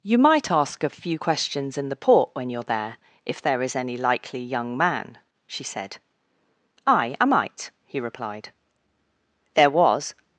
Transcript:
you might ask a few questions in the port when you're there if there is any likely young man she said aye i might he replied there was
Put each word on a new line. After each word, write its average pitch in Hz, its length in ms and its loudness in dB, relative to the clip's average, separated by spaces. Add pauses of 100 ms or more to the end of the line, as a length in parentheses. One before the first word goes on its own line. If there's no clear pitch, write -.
you 214 140 2
might 294 320 4
ask 151 340 0
a 147 60 -2
few 160 300 -6
questions 143 600 -4
in 139 120 -6
the 143 60 -6
port 214 360 4
when 127 180 -8
you're 120 140 -6
there 110 340 -4 (280)
if - 160 -6
there 131 200 0
is 127 140 -4
any 127 220 -4
likely 127 440 -2
young 123 360 -6
man 143 400 -2 (280)
she - 160 -14
said 98 360 -10 (880)
aye 139 320 0
i 240 60 2
might - 460 -2 (140)
he 139 140 -8
replied 110 540 -10 (1000)
there 147 140 8
was 143 440 2 (240)